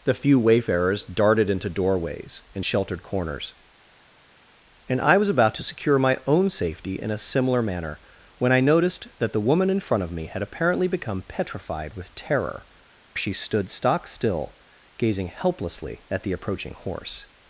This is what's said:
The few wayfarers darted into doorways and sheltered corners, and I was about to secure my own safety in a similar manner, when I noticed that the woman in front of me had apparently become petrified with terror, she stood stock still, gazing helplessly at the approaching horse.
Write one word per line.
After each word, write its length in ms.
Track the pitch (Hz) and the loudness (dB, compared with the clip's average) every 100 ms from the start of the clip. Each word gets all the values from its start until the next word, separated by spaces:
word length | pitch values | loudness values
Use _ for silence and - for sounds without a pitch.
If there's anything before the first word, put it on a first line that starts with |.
The 100 | - | 0
few 240 | 123 143 135 | 2 4 6
wayfarers 640 | 110 117 120 87 90 101 | 8 4 4 2 2 0
darted 420 | - 90 104 110 98 | -4 2 4 6 4
into 220 | 95 101 | 2 -2
doorways 720 | 85 92 92 82 71 - - - | 0 2 2 -2 -8 -10 -14 -10
and 100 | 98 | -6
sheltered 400 | 92 107 98 87 | -2 0 -2 -6
corners, 500 | - 98 82 67 - - - - - - - - - - - - - - - | -4 -4 -4 -6 -10 -14 -20 -20 -20 -20 -20 -20 -20 -20 -20 -20 -20 -20 -4
and 140 | 127 | 0
I 160 | 139 190 | 4 4
was 100 | 202 | 4
about 260 | 143 110 | 4 2
to 80 | - | 2
secure 360 | - - - 139 | -10 -4 2 4
my 200 | 131 131 | 4 0
own 240 | - 160 190 | 2 2 2
safety 480 | - 87 82 98 95 | 0 -4 -4 -6 -6
in 140 | 107 | -4
a 60 | 107 | -2
similar 440 | - 135 131 123 | 0 0 2 0
manner, 380 | 110 90 80 76 - - - - | 0 -4 -6 -10 -18 -20 -20 -2
when 160 | 127 | 4
I 80 | 127 | 4
noticed 480 | 131 165 180 - - - | 6 4 2 -2 -12 -4
that 140 | 117 | -2
the 80 | 110 | 0
woman 280 | 107 165 190 | 2 2 2
in 120 | 190 | -2
front 220 | - 110 | 0 -2
of 80 | 87 | 0
me 160 | 85 80 | -6 -6
had 140 | 95 | -6
apparently 460 | 101 - 170 180 180 | -8 -2 0 2 0
become 360 | 180 - 95 | -2 -4 -6
petrified 720 | - - 180 - - 80 78 | -6 -6 -6 -8 -8 -8 -6
with 200 | 101 87 | -10 -12
terror, 500 | - - 139 80 - - - - - - - | -14 -2 0 0 -6 -16 -20 -20 -20 -14 -6
she 160 | - | -4
stood 360 | 92 - 107 92 | -4 -2 -2 -2
stock 380 | - 127 170 - | -2 0 0 -4
still, 480 | - 117 85 64 - - - - - | -2 -2 -2 -4 -12 -20 -20 -20 -2
gazing 320 | 113 98 87 | 0 0 -4
helplessly 760 | - 185 180 85 - 76 - - | -2 -4 -2 -6 -6 -10 -12 -6
at 120 | 98 | -4
the 100 | 98 | -2
approaching 420 | 87 - 95 - | -4 -4 -6 -8
horse. 520 | - - 82 - - - _ | -10 -10 -8 -10 -12 -16 _